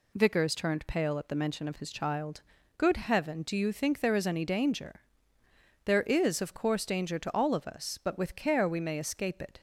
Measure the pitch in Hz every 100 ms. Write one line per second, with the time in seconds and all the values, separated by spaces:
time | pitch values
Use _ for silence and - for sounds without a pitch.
0 | _ 196 214 180 160 - 165 156 - 170
1 | 151 147 - 147 151 - 147 147 147 -
2 | 147 147 151 151 _ _ _ - 339 359
3 | - 220 156 160 156 202 208 214 285 285
4 | 233 208 185 165 160 190 277 226 - -
5 | _ _ _ _ _ _ _ _ - 202
6 | - 302 311 165 185 - 226 220 - 185
7 | 180 165 - 196 285 190 - - - -
8 | 185 190 185 - 294 294 185 170 165 151
9 | 151 - 190 - - -